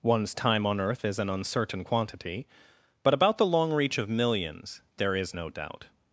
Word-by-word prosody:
One's 115 Hz, -3 st, +2 dB
time 110 Hz, -4 st, +2 dB
on 100 Hz, 0 st, 0 dB
earth 110 Hz, +5 st, -2 dB
is 100 Hz, -1 st, -2 dB
an 100 Hz, -2 st, -1 dB
uncertain 95 Hz, +1 st, -3 dB
quantity, 115 Hz, +3 st, -4 dB, 0.6 s
but 135 Hz, -, +5 dB
about 195 Hz, +9 st, +5 dB
the 220 Hz, -, +5 dB
long 165 Hz, -3 st, +2 dB
reach 140 Hz, -3 st, +1 dB
of 105 Hz, -, -2 dB
millions 115 Hz, -8 st, -2 dB, 0.2 s
there 100 Hz, -1 st, +1 dB
is 95 Hz, -1 st, -4 dB
no 85 Hz, -2 st, -7 dB
doubt. -, -, -11 dB
110 Hz, 185 wpm, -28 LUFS, 95-130 Hz, 0.6 s, but